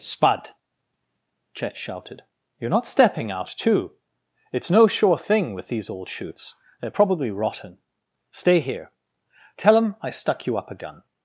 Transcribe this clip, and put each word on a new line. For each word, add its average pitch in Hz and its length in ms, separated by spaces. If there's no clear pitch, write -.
"Spud!" - 460
Chet - 240
shouted. - 460
"You're 117 120
not 208 160
stepping 160 420
out 92 200
too! 185 440
It's - 180
no 214 180
sure 185 300
thing 180 360
with 92 140
these 110 220
old 92 180
'chutes; - 480
they're 117 100
probably 165 440
rotten! 101 480
Stay 180 300
here! 107 320
Tell 220 220
'em 226 240
I 135 80
stuck - 360
you 113 120
up - 120
a 98 60
gun! - 280